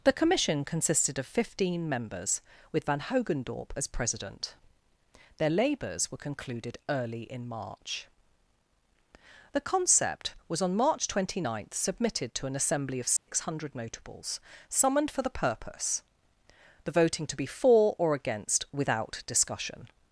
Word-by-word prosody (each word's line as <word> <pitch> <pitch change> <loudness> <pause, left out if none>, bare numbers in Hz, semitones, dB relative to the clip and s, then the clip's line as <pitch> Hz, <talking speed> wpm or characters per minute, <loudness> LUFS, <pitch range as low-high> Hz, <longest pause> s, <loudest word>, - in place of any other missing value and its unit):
The 270 - +7
Commission 315 - +3
consisted 160 -3 +3
of 135 - -5
fifteen 180 -7 -1
members, 120 -7 -1 0.3
with 155 -2 -1
Van 145 -1 0
Hogendorp 185 - -2
as - - -1
president. - - -4 0.8
Their 155 -1 +2
labours 260 - +1
were 130 - -10
concluded 125 -5 -9
early 115 -5 -3
in 125 -3 -10
March. 110 -4 -8 1.4
The 285 - +1
concept 365 +4 +4
was 165 +2 -2
on 185 +2 +1
March 295 +6 +3
twenty 190 -4 -1
ninth 110 -6 -5
submitted 195 - -1
to - - -3
an 135 - -5
Assembly 140 -2 0
of 125 - -7
six - - +3
hundred 155 -4 -7
notables, 115 -3 -8 0.3
summoned 285 +2 +4
for 270 - -3
the 260 - -1
purpose, - - -2 0.8
the - - -5
voting 165 -2 +3
to 145 - -5
be 140 -2 -4
'for' 225 -5 +6
or 165 -3 +3
'against' 110 -7 0
without 135 -6 -2
discussion. - - +1
155 Hz, 135 wpm, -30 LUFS, 130-215 Hz, 1.4 s, The